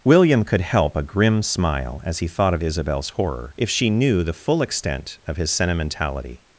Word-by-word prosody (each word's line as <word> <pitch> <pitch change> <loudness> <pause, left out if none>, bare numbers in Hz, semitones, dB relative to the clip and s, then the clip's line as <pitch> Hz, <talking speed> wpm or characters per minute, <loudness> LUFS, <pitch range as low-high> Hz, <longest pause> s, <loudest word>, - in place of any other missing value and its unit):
William 150 -4 +7
could 100 -2 0
help 90 - +1
a 75 - 0
grim 105 +8 +2
smile 70 -10 -2
as 85 0 -3
he 85 - -3
thought 95 +2 +1
of 85 - -2
Isabel's 75 -3 -3
horror - - -5
if - - -1
she 115 - +2
knew 110 -5 +2
the 85 - -3
full 80 - -1
extent - - -4
of - - -5
his 80 -3 -1
sentimentality. 75 -7 -2
85 Hz, 190 wpm, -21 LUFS, 75-105 Hz, -, William